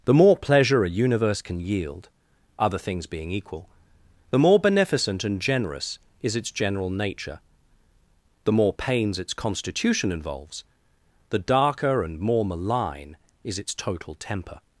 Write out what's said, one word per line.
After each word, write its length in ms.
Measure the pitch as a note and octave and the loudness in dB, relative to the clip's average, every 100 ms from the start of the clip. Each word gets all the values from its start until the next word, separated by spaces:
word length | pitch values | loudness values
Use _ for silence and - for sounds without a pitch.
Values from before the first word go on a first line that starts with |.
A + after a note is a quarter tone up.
The 100 | - | 6
more 200 | C#3+ G3 | 8 8
pleasure 480 | F3+ - C#3+ B2 C3+ | 6 4 4 6 4
a 60 | F2+ | 2
universe 540 | F2+ B2+ A#2 A2 G2+ | 2 2 2 2 0
can 160 | - F2 | -4 -6
yield, 500 | F2 G2+ D#2 D2 - _ _ _ _ - | -2 -2 -2 -8 -18 _ _ _ _ 0
other 220 | G#2+ F#2 | 0 0
things 260 | - F2+ | -4 -6
being 240 | D#2+ E2 D#2+ | -6 -8 -6
equal, 400 | G2+ - D#2+ - _ _ _ _ _ _ | -6 -6 -14 -14 _ _ _ _ _ _
the 80 | B2+ | 4
more 200 | D#3+ G3+ | 6 6
beneficent 640 | G3+ G3 F#3+ C#3 - F#2+ | 4 2 2 0 -2 -2
and 160 | G#2 G2 | -2 -2
generous 600 | A2 C3+ F#2+ C#2 - - _ _ | -2 -2 -2 -6 -10 -12 _ _
is 120 | A#2+ | -4
its 160 | A2+ - | -4 -6
general 380 | - G2+ G2 F#2 | -2 -2 0 -4
nature; 500 | F#2+ G#2 - - D2+ _ _ _ _ _ _ _ _ _ _ | -2 -4 -6 -12 -14 _ _ _ _ _ _ _ _ _ _
the 120 | - A2 | 0 4
more 160 | G2+ | 2
pains 460 | - - B2+ G#2+ F2+ | 0 -2 0 0 -2
its 160 | F2+ | -8
constitution 760 | - A2 F#2 - - A#3 A3 G#2 | -6 -4 -4 -6 -2 0 0 -2
involves, 520 | E2+ D#2 C#2 D2 - - _ _ _ _ _ _ | -4 -6 -10 -12 -18 -18 _ _ _ _ _ _
the 80 | G#2+ | -4
darker 640 | F#2 C3 D3 C#3 C#3+ C3 | 2 2 2 0 0 0
and 180 | D#2+ D#2+ | -2 -4
more 260 | G#2 A#2 | 0 2
malign 720 | G2+ E2+ F#2+ B2 F#2+ C#2+ D2 D#2 _ _ | 0 -4 -2 -2 -2 -6 -16 -20 _ _
is 160 | - F#2+ | -10 -8
its 160 | - | -8
total 400 | - - F2+ - | -8 -6 -6 -10
temper. 460 | D#2 - G2+ - D2+ _ _ | -14 -8 -8 -8 -18 _ _